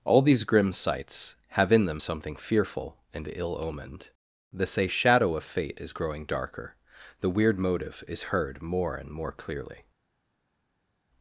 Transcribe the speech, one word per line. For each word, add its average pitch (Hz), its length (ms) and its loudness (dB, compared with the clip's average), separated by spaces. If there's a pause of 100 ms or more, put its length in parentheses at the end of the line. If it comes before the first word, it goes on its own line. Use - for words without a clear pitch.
All 123 180 8
these 135 220 6
grim 101 280 4
sights - 640 -4 (140)
have 95 220 4
in 110 140 6
them 82 160 -4
something 78 380 -6
fearful 95 600 -2 (160)
and 80 220 -8
ill 87 260 -4
omened; 73 500 -10 (420)
the 95 140 0
say 98 200 0
shadow 120 480 4
of 78 80 -4
fate - 360 -6
is 78 140 -10
growing 78 320 -6
darker, 65 500 -6 (460)
the 95 80 0
Weird 104 300 2
motive 92 480 -2
is - 240 -4
heard 76 320 -2
more 85 320 -2
and 67 160 -12
more 78 220 -6
clearly. - 520 -10 (1400)